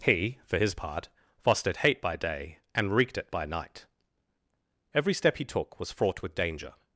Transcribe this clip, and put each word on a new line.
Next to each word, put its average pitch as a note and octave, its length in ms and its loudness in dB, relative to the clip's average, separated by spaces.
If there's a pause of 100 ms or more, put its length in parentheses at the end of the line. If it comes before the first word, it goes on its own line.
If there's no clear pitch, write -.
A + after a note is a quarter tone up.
He, G#2+ 440 0
for - 140 0
his G2+ 180 2
part, D#2 340 -8 (340)
fostered G2+ 340 2
hate - 240 2
by D#2+ 160 -2
day D#2+ 420 -6 (160)
and G#2 200 0
wreaked B2 220 2
it - 140 -8
by E2 140 -2
night. D#2+ 400 -8 (1080)
Every D#3 180 2
step - 240 2
he - 80 -6
took - 340 -4
was F2 120 -8
fraught - 340 0
with E2+ 120 -8
danger. D#2 400 -4 (200)